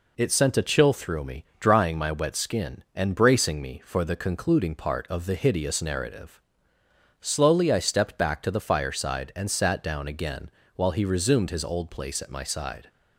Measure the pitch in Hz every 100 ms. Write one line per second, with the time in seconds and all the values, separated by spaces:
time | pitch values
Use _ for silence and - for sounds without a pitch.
0 | _ - 120 - 139 - - - 143 127
1 | - 80 67 67 - _ 110 107 87 80
2 | 78 78 76 - - 117 90 73 _ -
3 | 98 90 120 131 - 76 67 64 - 95
4 | 82 85 95 87 - 165 87 80 - 64
5 | - 87 87 92 139 90 73 - 80 67
6 | 60 113 - _ _ _ _ _ _ _
7 | _ _ - - 147 170 170 101 - 101
8 | 107 - 80 76 - 98 - 78 67 -
9 | 71 67 67 87 101 - 92 92 92 76
10 | 71 73 78 69 - _ _ - 92 87
11 | 98 92 90 135 90 85 76 87 85 -
12 | 69 - - 67 67 - 69 - - _
13 | _